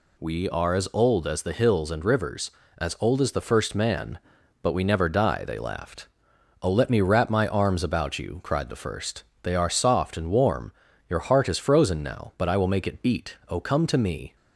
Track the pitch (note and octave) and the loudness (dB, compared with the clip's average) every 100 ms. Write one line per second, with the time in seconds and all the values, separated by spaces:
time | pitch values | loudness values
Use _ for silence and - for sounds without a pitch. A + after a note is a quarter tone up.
0 | _ _ D#2+ E2 F#2 E2+ F2 F#2 F#2 G#2 | _ _ -6 -4 -2 0 0 0 0 2
1 | A#2+ G#2+ D2 D#2 F2 D#2+ A#2 F#2 D#2 D#2+ | 4 4 0 -4 -6 0 2 2 -2 -4
2 | F#2 C3 D2 - - _ _ _ E2+ - | 0 0 -2 -8 -12 _ _ _ -6 -2
3 | A2 C3+ C3 F#2 - A2+ - G2 A2+ D#2+ | 0 2 0 -2 2 2 2 0 0 -2
4 | A2 - _ _ _ _ F2 D#2+ F#2+ G#2 | -6 -12 _ _ _ _ -2 0 0 2
5 | E2+ F#2+ G#2 C2 - A1 A#1 - - - | 2 2 2 0 -6 -6 -6 -8 -12 -18
6 | - _ _ _ _ _ F#2 G2+ - A2+ | -20 _ _ _ _ _ 2 2 4 4
7 | F#2 A2 A#2+ A2 G#2+ G#2 G2+ F2+ D#2+ E2+ | 6 4 4 2 2 2 2 2 0 -2
8 | D2 - G1+ F2+ - D2 C#2+ - - - | -2 -6 -10 -12 -4 -4 -4 -10 -10 -8
9 | - - _ _ F2+ F2+ F2 - B2+ A#2 | -10 -12 _ _ -4 0 0 2 2 2
10 | D2+ - E2 G#2+ C3 B1+ G#1+ _ _ _ | 0 -6 0 2 2 0 -10 _ _ _
11 | _ E2+ - C3+ A#2+ E2+ - C#3+ B2+ D#2+ | _ -6 2 2 2 -2 2 4 4 0
12 | C#2 G#1+ - - F2 G2 F#2 F#2+ F2 - | -6 -10 -14 -4 0 2 2 0 -2 -2
13 | B2 A2 - - - F2 - C#3+ E3 C#3 | -2 -2 -6 -20 -8 -6 -2 0 2 2
14 | G2+ D2 B1+ _ _ | 0 -4 -10 _ _